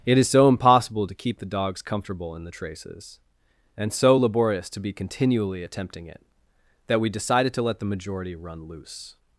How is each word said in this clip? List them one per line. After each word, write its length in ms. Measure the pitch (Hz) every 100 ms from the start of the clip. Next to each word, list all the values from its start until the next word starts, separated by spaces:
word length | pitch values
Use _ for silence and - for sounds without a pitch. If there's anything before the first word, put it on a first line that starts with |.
It 140 | - 127
is 100 | 127
so 200 | 135 139
impossible 580 | 123 127 123 - 110
to 80 | 95
keep 240 | 98 123 107
the 80 |
dogs 380 | 98 98 95 92
comfortable 520 | - 107 98 92 85
in 80 | 82
the 80 | 85
traces 680 | - 82 80 - - - - _ _ _ _ _
and 160 | - 107
so 240 | - 131
laborious 560 | 135 120 113 113 98 -
to 100 | -
be 140 | 101
continually 720 | 98 95 - 127 120 98 92
attempting 460 | 85 - 92 - 85
it, 140 | - _ _ _ _ _ _ -
that 140 | 113
we 80 | 113
decided 440 | 101 - 123 131
to 100 | 127
let 160 | 117 107
the 40 |
majority 480 | 104 98 92 95 90
run 340 | 82 85 82 80
loose. 500 | 80 71 - - _ _